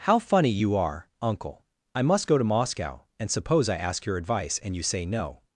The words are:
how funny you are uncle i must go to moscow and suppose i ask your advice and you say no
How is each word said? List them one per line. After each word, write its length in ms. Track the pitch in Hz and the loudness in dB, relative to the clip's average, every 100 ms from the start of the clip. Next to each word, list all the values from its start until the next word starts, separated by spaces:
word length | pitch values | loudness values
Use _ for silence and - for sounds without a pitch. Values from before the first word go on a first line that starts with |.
how 120 | - 226 | 2 0
funny 320 | - 190 143 | 4 4 4
you 260 | 101 104 | 2 2
are 320 | 101 82 76 - _ | 2 0 -4 -14 _
uncle 420 | 117 107 76 - _ _ _ | -4 -4 -8 -12 _ _ _
i 80 | 127 | -2
must 240 | 135 202 | 2 2
go 140 | - 147 | 4 2
to 40 | |
moscow 600 | 110 107 123 - 78 62 _ _ | 4 2 0 -4 -6 -8 _ _
and 100 | 107 | -4
suppose 400 | - - 160 110 | -4 2 2 2
i 80 | 87 | 0
ask 260 | 87 90 | -2 -4
your 140 | - 92 | -4 -4
advice 420 | 85 113 76 - | -2 -4 -2 -6
and 120 | 104 | -6
you 60 | 90 | -4
say 240 | - 98 | -4 -4
no 360 | 87 113 78 65 _ | -4 -4 -4 -10 _